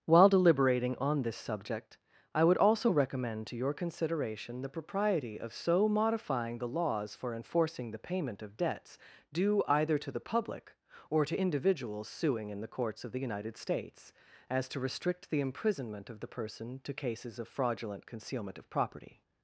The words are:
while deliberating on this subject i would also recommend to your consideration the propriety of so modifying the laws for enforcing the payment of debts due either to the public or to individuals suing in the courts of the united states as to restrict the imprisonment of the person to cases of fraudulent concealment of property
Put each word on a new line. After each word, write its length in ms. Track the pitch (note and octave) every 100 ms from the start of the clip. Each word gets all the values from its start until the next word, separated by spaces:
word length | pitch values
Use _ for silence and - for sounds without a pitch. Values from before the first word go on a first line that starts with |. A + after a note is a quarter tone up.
while 240 | - E3 G3
deliberating 640 | F#3+ F3+ C3+ C3 B2+ B2
on 260 | B2+ C#3 D3+
this 160 | A#2 G#2+
subject 600 | - G#2+ G2+ A#2 _ - _ _ _
i 100 | D3+
would 140 | E3 F#3
also 320 | G#3 A3 A#3
recommend 560 | D#3 C3+ C3 B2 A2 A2
to 100 | A#2
your 160 | C3
consideration 880 | D3 F3 - D#3 E3 A#2 G#2+ - B2
the 80 | C3
propriety 680 | E3 - G3 G#3 F3 A#2+ G#2+
of 140 | A2+
so 340 | - - F3 G#3+
modifying 720 | G#3 A3 A3 - B2+ A#2 A#2+
the 100 | A#2+
laws 460 | C#3+ E3 G#2+ G#2
for 220 | - B2+
enforcing 560 | A2+ - E3+ D#3 - A#2+
the 80 | G#2+
payment 420 | - F#3 C#3 G2+
of 160 | G#2 G#2+
debts 400 | E3+ G#2 - - - - _
due 320 | D#3 G3+ G#3 -
either 320 | D3 D#3 D3+
to 120 | -
the 100 | A#2+
public 540 | - A#3 - - - _ _ - -
or 120 | D#3
to 140 | C#3+ E3+
individuals 680 | F#3 D3 E3+ E3 A#2+ G#2 G#2+
suing 420 | - D#3+ A#2 G#2
in 120 | G2+
the 120 | A2
courts 300 | - A#2 -
of 80 | A#2+
the 80 | B2+
united 380 | B2+ G#2 G#2 -
states 560 | - D3 F#2 - - _ _ - _
as 220 | C3 B2+
to 100 | C#3
restrict 500 | B2+ - - F3 -
the 120 | D3
imprisonment 680 | C3+ - - E3 A#2+ G#2 G2+
of 120 | G#2+
the 80 | A#2
person 520 | - G#2+ - A#2 C3
to 100 | -
cases 440 | C3+ C3+ A2+ A#2+ G#2+
of 100 | A2+
fraudulent 580 | - B2 A#2 A2 G2+ -
concealment 520 | A2+ - B2+ G2+ -
of 120 | -
property 520 | D3 A#2+ - - - _ _